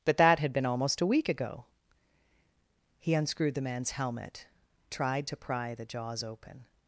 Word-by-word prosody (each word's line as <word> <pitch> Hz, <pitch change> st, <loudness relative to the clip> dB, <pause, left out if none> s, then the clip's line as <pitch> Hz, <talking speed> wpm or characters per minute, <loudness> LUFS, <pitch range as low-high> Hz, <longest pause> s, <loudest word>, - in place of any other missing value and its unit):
But 155 Hz, -, +4 dB
that 165 Hz, -1 st, +9 dB
had 150 Hz, -2 st, 0 dB
been 135 Hz, 0 st, 0 dB
almost 130 Hz, +4 st, +1 dB
a -, -, +4 dB
week 280 Hz, -, +3 dB
ago! -, -, -4 dB, 1.3 s
He 165 Hz, -, 0 dB
unscrewed 155 Hz, -1 st, +1 dB
the 140 Hz, -, -2 dB
man's 125 Hz, -1 st, -3 dB
helmet, 125 Hz, -3 st, -6 dB, 0.4 s
tried 135 Hz, +2 st, -2 dB
to 150 Hz, -, -5 dB
pry 120 Hz, -2 st, -5 dB
the 115 Hz, -1 st, -11 dB
jaws 115 Hz, 0 st, -6 dB
open. 120 Hz, +4 st, -13 dB
135 Hz, 165 wpm, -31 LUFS, 120-150 Hz, 1.3 s, that